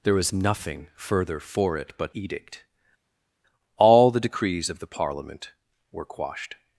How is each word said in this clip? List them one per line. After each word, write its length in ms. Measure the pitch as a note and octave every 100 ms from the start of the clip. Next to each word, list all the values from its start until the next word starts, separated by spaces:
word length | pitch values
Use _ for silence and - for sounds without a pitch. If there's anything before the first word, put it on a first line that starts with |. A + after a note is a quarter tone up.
There 100 | G#2
was 180 | G2 F2
nothing 540 | G2 G2+ G#2 - C#2+ D2
further 440 | - - G2 F2 D#2
for 380 | - - G2 D#2
it 160 | C#2
but 160 | - D#2
edict; 520 | - G2 D#2+ - - _ _ _ _ _ _ _ _ _ _ _ -
all 340 | A2 A#2 B2
the 80 | A#2+
decrees 500 | A2+ - G2+ F2 E2
of 120 | E2
the 60 | E2
Parliament 680 | - D#2 C#2+ C#2+ C#2 - _ _ _ _
were 120 | E2+
quashed. 520 | D#2 - C#2+ - - - _